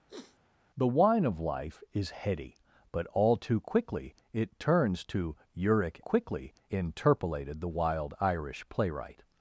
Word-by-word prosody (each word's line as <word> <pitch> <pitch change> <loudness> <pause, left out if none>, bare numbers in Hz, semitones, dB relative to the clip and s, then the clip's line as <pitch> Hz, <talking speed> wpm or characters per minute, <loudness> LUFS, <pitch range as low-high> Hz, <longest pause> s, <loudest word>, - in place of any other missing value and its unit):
The 130 -2 +3
wine 180 - +6
of 85 - -1
life 80 -2 -5
is 100 -3 -2
heady, - - -5 0.3
but 85 - -3
all 110 +4 +6
too 110 -3 0
quickly 230 +1 -2 0.2
it 110 -1 -3
turns 130 - +3
to" 85 -6 -3 0.2
"Uric 100 -2 +2
quickly," - - -2 0.2
interpolated 80 - +1
the 90 - -4
wild 80 -3 -1
Irish 85 -8 -1
playwright. - - -3
95 Hz, 130 wpm, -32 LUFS, 80-115 Hz, 0.3 s, wine